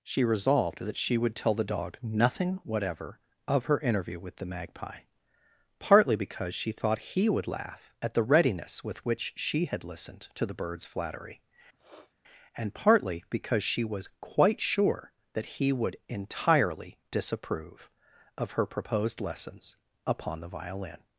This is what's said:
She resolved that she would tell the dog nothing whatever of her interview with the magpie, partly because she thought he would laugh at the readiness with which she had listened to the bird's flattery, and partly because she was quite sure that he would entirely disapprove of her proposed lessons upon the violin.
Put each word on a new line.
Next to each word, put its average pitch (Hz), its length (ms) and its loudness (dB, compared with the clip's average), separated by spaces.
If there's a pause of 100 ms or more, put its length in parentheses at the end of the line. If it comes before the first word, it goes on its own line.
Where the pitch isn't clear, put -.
She - 200 0
resolved 113 560 2
that 104 180 -4
she - 200 2
would 113 180 0
tell - 180 2
the 107 100 2
dog 90 380 -4
nothing 127 640 2
whatever 90 560 -4 (280)
of 139 180 2
her 151 140 2
interview 95 400 0
with 92 180 -10
the 101 80 -6
magpie, - 560 -8 (800)
partly 196 360 8
because 98 400 -6
she - 160 -2
thought - 440 -2
he 208 140 2
would 113 180 0
laugh - 540 -8
at 117 120 -4
the 117 100 4
readiness 123 600 2
with - 220 -8
which - 300 -2
she - 300 0
had 110 180 -4
listened - 520 -6
to - 100 0
the 90 100 -8
bird's 85 300 -6
flattery, - 560 -6 (1120)
and 110 180 -4
partly 107 560 4
because 110 340 0
she - 200 0
was 107 260 -4 (120)
quite - 400 2
sure - 500 0 (220)
that - 240 -6
he 139 160 2
would 113 240 -2 (100)
entirely 98 920 0 (120)
disapprove - 760 -4 (480)
of 120 160 -4
her 110 120 2
proposed 107 540 -2
lessons - 560 -8 (320)
upon 82 320 -4
the 87 100 -12
violin. 90 560 -10 (140)